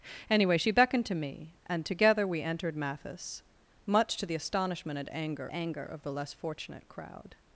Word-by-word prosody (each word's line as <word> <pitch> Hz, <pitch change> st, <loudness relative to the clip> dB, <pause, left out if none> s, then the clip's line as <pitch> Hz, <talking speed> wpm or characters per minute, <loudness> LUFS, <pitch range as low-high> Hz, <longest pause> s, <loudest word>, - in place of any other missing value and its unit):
Anyway, 200 Hz, -5 st, +6 dB
she 190 Hz, +7 st, +3 dB
beckoned 250 Hz, +1 st, +6 dB
to 195 Hz, -, -2 dB
me, 155 Hz, +2 st, -7 dB
and 170 Hz, -3 st, -3 dB
together 210 Hz, +2 st, +5 dB
we 170 Hz, -5 st, -2 dB
entered 165 Hz, 0 st, -3 dB
Mathis', 145 Hz, -1 st, -7 dB, 0.4 s
much 215 Hz, +2 st, +3 dB
to -, -, -3 dB
the 165 Hz, -, -3 dB
astonishment 165 Hz, -1 st, -3 dB
and 140 Hz, -, -7 dB
anger 155 Hz, -5 st, -5 dB
anger 165 Hz, -5 st, -5 dB
of 150 Hz, +1 st, -12 dB
the 145 Hz, -, -5 dB
less 145 Hz, +1 st, -6 dB
fortunate 155 Hz, 0 st, -9 dB
crowd. -, -, -15 dB
165 Hz, 175 wpm, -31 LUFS, 150-195 Hz, 0.4 s, Anyway